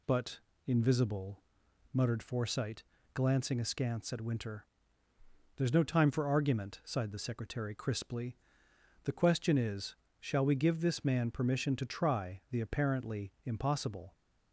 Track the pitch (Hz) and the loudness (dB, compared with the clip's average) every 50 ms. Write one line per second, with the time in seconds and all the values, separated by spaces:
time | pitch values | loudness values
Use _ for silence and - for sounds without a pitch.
0 | _ - 131 123 120 - - - _ _ _ _ _ - 127 117 113 127 127 120 | _ 2 0 0 0 -4 -14 -16 _ _ _ _ _ 2 2 4 4 4 4 4
1 | 127 104 104 98 95 98 101 - _ _ _ _ _ _ _ _ _ _ - 131 | 2 0 0 -4 -6 -8 -12 -14 _ _ _ _ _ _ _ _ _ _ 2 2
2 | 131 120 117 113 - - 127 123 120 - - 135 113 107 113 - - _ _ _ | 2 4 2 -2 -4 -4 -2 -2 -2 -2 -2 -4 -4 -4 -8 -12 -16 _ _ _
3 | _ _ _ - 131 131 135 131 127 - 139 117 113 - - - 135 120 117 110 | _ _ _ 0 2 2 2 2 0 0 -2 -2 -2 -4 -2 -2 -2 -2 -2 -4
4 | - - 127 113 113 117 117 110 - 113 107 104 - _ _ _ _ _ _ _ | -6 -6 -8 -6 -4 -4 -4 -4 -6 -8 -10 -12 -14 _ _ _ _ _ _ _
5 | _ _ _ _ - - - - _ _ _ - 135 120 127 170 156 - - 165 | _ _ _ _ -20 -20 -20 -20 _ _ _ -2 0 4 4 4 4 4 4 6
6 | 156 147 - 156 147 143 139 151 147 143 127 107 98 98 - - _ - - 135 | 6 6 4 2 0 2 2 2 4 2 0 0 -2 -6 -10 -14 _ -6 -4 -4
7 | 113 104 101 104 - - 113 - 113 - - 123 110 104 107 - - - 117 - | -4 -4 -6 -8 -8 -8 -8 -8 -10 -8 -6 -6 -6 -6 -8 -4 -2 -2 -2 -2
8 | - _ 123 120 120 123 120 _ _ _ _ _ _ _ _ _ _ _ _ _ | -4 _ -6 -6 -6 -8 -10 _ _ _ _ _ _ _ _ _ _ _ _ _
9 | _ - - - - 170 170 - - - 151 135 120 110 101 98 - - - _ | _ -6 0 4 4 4 4 4 2 4 4 4 2 0 -2 -6 -8 -10 -14 _
10 | _ _ _ _ - - - 139 139 139 147 131 143 165 165 160 165 170 156 - | _ _ _ _ -8 -2 0 2 4 2 2 4 2 2 2 2 0 -2 -2 0
11 | - 139 131 123 120 117 - - 127 123 131 127 - 143 135 - 139 - - - | 0 2 2 2 0 -2 -2 0 0 2 2 0 0 -2 0 -2 -2 -6 -4 0
12 | 175 156 131 110 95 90 92 95 _ _ 123 120 113 - - 147 147 139 135 131 | 0 2 2 0 -2 -6 -10 -12 _ _ -4 -4 -2 -2 0 0 2 2 0 -2
13 | 113 113 110 104 101 98 _ _ _ 127 117 107 - 139 147 139 - - 101 92 | -2 -4 -6 -6 -6 -8 _ _ _ -6 -4 -2 0 -2 -2 -2 -4 -6 -6 -8
14 | 87 95 _ _ _ _ _ _ _ _ | -14 -16 _ _ _ _ _ _ _ _